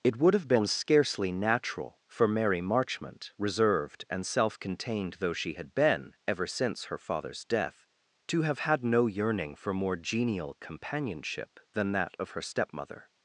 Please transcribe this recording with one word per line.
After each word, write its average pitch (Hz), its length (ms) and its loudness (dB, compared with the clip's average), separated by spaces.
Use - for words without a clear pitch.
It 117 140 2
would 170 160 6
have 185 140 -2
been 117 180 6
scarcely 104 640 2
natural 98 760 -2
for - 200 4
Mary 107 320 2
Marchmont, 110 800 -2
reserved 98 720 2
and 92 160 -4
self 110 320 0
contained 98 640 -4
though 87 140 0
she 82 200 -4
had - 220 -10
been 139 400 0
ever 90 180 0
since - 400 -2
her - 140 -6
father's 73 440 -6
death, 98 440 -2
to 170 140 2
have 151 180 -2
had 147 260 0
no 120 220 4
yearning 101 480 0
for - 180 -4
more 95 240 0
genial 90 640 -2
companionship - 1000 -8
than 101 200 0
that 95 260 0
of - 140 -4
her 82 100 -6
stepmother. - 680 -6